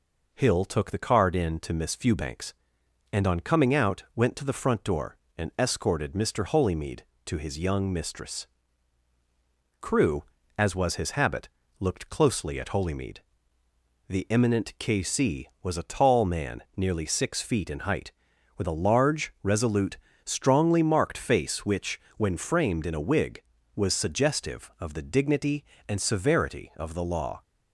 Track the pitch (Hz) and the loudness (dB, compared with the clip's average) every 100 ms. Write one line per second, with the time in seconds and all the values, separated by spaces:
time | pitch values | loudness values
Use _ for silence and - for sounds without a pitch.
0 | _ _ _ - 131 90 95 - - 95 | _ _ _ 0 4 4 2 -2 -2 -6
1 | - 120 92 90 82 80 - 82 78 - | 4 4 6 2 0 -4 -4 -4 -2 0
2 | 123 104 65 58 - _ _ _ _ _ | 2 2 -2 -8 -14 _ _ _ _ _
3 | _ 104 95 87 - 165 127 147 104 95 | _ 0 2 0 2 2 4 4 2 -2
4 | - - 117 - 135 127 139 113 - 80 | -8 0 0 0 -6 -2 0 0 0 -2
5 | 60 - _ - 82 - 127 - 110 80 | -2 -10 _ -8 -6 -2 -2 0 -2 -2
6 | 73 87 107 - 98 156 117 82 69 62 | -2 -2 -2 -2 0 2 2 0 -4 -10
7 | _ _ - 82 76 71 90 98 98 87 | _ _ -8 -6 -6 -4 -2 0 0 -4
8 | 80 - - - - _ _ _ _ _ | -6 -10 -12 -12 -14 _ _ _ _ _
9 | _ _ _ _ _ _ _ _ - 233 | _ _ _ _ _ _ _ _ 0 4
10 | 110 73 - _ _ - 104 92 87 - | 4 2 -6 _ _ 0 0 2 -2 -2
11 | 80 - 131 67 - _ _ _ 92 - | -4 0 0 -2 -10 _ _ _ -4 -2
12 | - - 151 - 80 67 - 101 90 69 | -14 2 2 2 -6 -6 -4 -2 -2 -4
13 | 60 - _ _ _ _ _ _ _ _ | -8 -14 _ _ _ _ _ _ _ _
14 | _ 92 - 117 123 117 - - - 104 | _ -4 2 4 4 4 -2 -6 0 0
15 | 87 - 127 69 65 _ 92 85 - - | 0 0 0 -2 -10 _ -6 -4 -8 2
16 | 139 123 98 85 67 58 - - 92 82 | 4 6 4 0 -4 -10 -12 -4 -2 -2
17 | 78 - 135 - - 117 80 71 95 82 | -2 -4 -4 -6 -4 -4 -4 -6 -4 -4
18 | - _ _ _ _ - 92 80 95 117 | -6 _ _ _ _ -6 -4 0 4 4
19 | 139 156 - _ 98 107 120 104 95 - | 4 0 -6 _ 0 0 2 0 -2 -8
20 | _ _ - - 135 135 165 170 160 156 | _ _ -10 -2 4 4 4 4 4 2
21 | 113 - - 110 69 - 104 98 - - | 2 -4 2 2 2 -6 -2 -2 -2 -10
22 | _ - 104 82 - 170 135 82 82 78 | _ -2 -2 -2 -2 0 2 0 -2 -4
23 | 80 151 69 57 _ _ _ - 95 - | 0 0 0 -6 _ _ _ -2 0 0
24 | 95 76 143 - 78 60 - _ 80 78 | -2 0 0 0 -8 -12 -14 _ -8 -8
25 | 69 131 139 143 147 143 _ _ - 104 | -2 0 2 0 0 -4 _ _ -8 -4
26 | - 104 107 160 73 - - - 80 80 | -2 0 2 2 0 -6 -16 -10 -8 -4
27 | 87 85 65 - _ _ _ | -4 -2 -4 -8 _ _ _